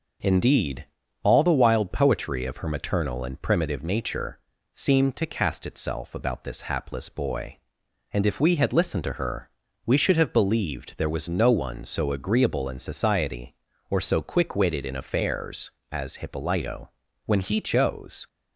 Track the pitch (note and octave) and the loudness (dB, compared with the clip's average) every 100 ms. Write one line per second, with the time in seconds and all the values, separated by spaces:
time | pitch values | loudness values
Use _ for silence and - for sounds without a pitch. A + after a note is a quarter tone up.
0 | _ _ G2+ F#2 A#2 C#3 D2+ C2+ - _ | _ _ 2 4 4 2 0 -6 -12 _
1 | _ _ G2+ B2 D#3 D3 A#2+ A2+ G2+ - | _ _ 4 4 4 4 4 4 0 2
2 | C#3+ A2 - C2+ B1+ - D#2+ D2 - F2+ | 2 2 -2 -4 -4 -4 -4 -4 -2 -2
3 | D2 B1 B1+ C2+ - G2 D2+ C#2 D#2+ G#2+ | 0 -2 -6 -6 0 2 2 -2 -2 -2
4 | - B1 A1 - _ _ _ - - C3+ | -2 -6 -6 -10 _ _ _ -2 4 4
5 | C3+ - E3 - F#2 - - - - A1+ | 2 -2 -8 -2 -2 -2 -6 -4 -4 -4
6 | A#1 C#2 C2 B1 - - - C2+ - C2 | -8 -6 -6 -6 -6 -6 -4 -6 -4 -8
7 | - - C#2 A#1+ G#1+ - _ _ _ _ | -6 -4 -4 -4 -8 -14 _ _ _ _
8 | _ G#2 G2+ - E3 D#3+ C3+ C3 F3+ F2+ | _ 0 0 2 2 4 4 2 2 0
9 | C#2 C2+ B1 A1 - _ _ _ - C#3 | -2 -4 -4 -6 -10 _ _ _ 0 2
10 | - E3 D3 A#2 G2 A2+ F2+ B1 - - | 4 4 4 2 4 2 0 -6 -12 -4
11 | D#2 D#2+ E2+ F2 A#2+ G2+ C2 A1+ A1+ - | -2 0 -2 2 4 4 0 -6 -4 -2
12 | C#2+ C#2+ D2+ A#2+ A#2 D#2 C2 C2 - - | -2 -2 0 2 2 0 -4 -4 -4 0
13 | A2 G2+ C#2+ B1 A#1+ _ _ _ _ G2 | 2 2 0 -4 -10 _ _ _ _ -2
14 | - E2+ - F3 E3+ G2 F#2 D2+ C2+ C2 | 2 0 2 0 0 2 0 0 -4 -6
15 | - F2 F#2+ G#1+ G1+ - - _ _ D2+ | -4 -2 -2 -4 -6 -6 -8 _ _ -6
16 | C2+ - D2 C#2+ D2+ F#2 A#1+ G#1+ - _ | -4 -6 -6 -6 -2 -2 -2 -8 -12 _
17 | _ _ - G#2 F#2 G#3+ - A#2+ C3+ - | _ _ 0 0 0 -4 0 0 0 -2
18 | G1+ - - _ _ | -6 -6 -8 _ _